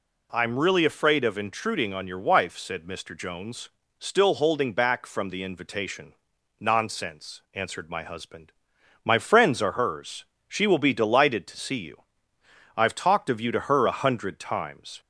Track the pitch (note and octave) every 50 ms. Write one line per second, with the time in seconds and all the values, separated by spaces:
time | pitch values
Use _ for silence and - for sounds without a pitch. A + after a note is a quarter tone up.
0 | _ _ _ _ _ _ - A2+ A#2 A#2 A#2+ C3 D#3 F#3 F#3+ F3+ D#3+ C#3+ - -
1 | - D3+ D3+ D3 B2 A2+ F#2 G#2 G#2 G2+ - - - A3 A3+ E3+ A#2 G2+ F#2+ F#2+
2 | F#2+ F#2 F2+ F#2 G2+ D3+ F#3+ D#3 G#2+ C#3+ - - - - G2 F2 D#2+ F2+ F#2+ -
3 | - - F2 - - F#2 F2 E2+ G2 A2+ A#2+ - - - _ _ _ _ _ _
4 | - - - F3+ G3+ G3 D#3 B2 D3 D#3+ D#3+ C#3+ C#3 B2+ F#2+ - A#2+ B2 B2 -
5 | - - - A2+ G2 F#2+ F2+ F#2 F#2+ F#2+ F#2 E2+ F2 - - G#2 G2 F2 - -
6 | D2+ - _ _ _ _ _ _ _ _ _ _ G#2 A2 A2 A2+ A2+ G#2 - -
7 | G2+ E2+ D#2 D2+ - - - - _ _ _ G2 F#2+ E2+ - F#2 E2 D#2+ E2+ E2
8 | E2 E2+ F2 E2 - _ - E2 D#2+ _ _ _ _ _ _ _ _ _ _ _
9 | _ - A2+ A2+ - - - A#3 A#3+ E3+ A#2+ - G#2+ F#2+ F2 A#2 B2 G2 D#2+ D2
10 | C#2+ - - - - _ _ _ _ _ - - G3 G#3+ F3+ C#3+ C#3 C#3+ A#2 G#2+
11 | A2+ G#2+ A2+ C3 D3 D3 A#2 G2 - - - - - - C3+ A#2+ F2+ D2 G#1+ _
12 | _ _ _ _ _ _ _ _ _ _ - - - _ _ - A2+ A2+ - -
13 | - F3 G3+ G3+ - - B2 G#2+ A#2 A#2+ G#2+ G#2 - - C#3 C#3+ A#2 F#2+ - -
14 | - C3+ B2+ G#2 - F#2+ E2+ _ - - A2+ G2 E2 D2 C#2 C#2 _ - - -
15 | _